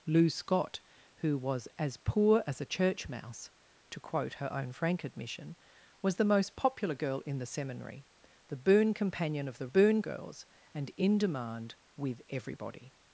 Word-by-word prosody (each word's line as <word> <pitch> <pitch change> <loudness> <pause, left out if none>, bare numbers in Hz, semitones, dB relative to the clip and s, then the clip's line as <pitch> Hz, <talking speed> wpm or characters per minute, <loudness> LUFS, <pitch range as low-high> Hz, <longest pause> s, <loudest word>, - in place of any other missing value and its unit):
Lou 165 +1 +6
Scott, 185 +4 -1 0.4
who 150 -3 0
was 130 -2 -3
"as 150 -5 -2
poor 215 - +4
as 140 -3 -4
a 145 - -4
church 185 +6 0
mouse," 115 -3 -10 0.4
to - - -8
quote - - -3
her 140 - -6
own 135 -2 -4
frank 165 +6 -1
admission, 130 +3 -9 0.5
was 195 -2 +1
the 220 - +3
most 200 -1 +3
popular 220 - 0
girl 135 -1 -2
in 140 -1 -6
the 125 - -5
seminary, 135 0 -8 0.4
the 145 - -8
boon 210 +10 +6
companion 165 -8 -2
of 130 - -10
the 130 - -6
boon 210 +9 +6
girls, - - -9 0.3
and 140 -3 -6
in 195 +2 +4
demand 120 - -3 0.2
with 130 -4 -5
everybody. 130 -2 -9
150 Hz, 165 wpm, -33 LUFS, 130-195 Hz, 0.5 s, Lou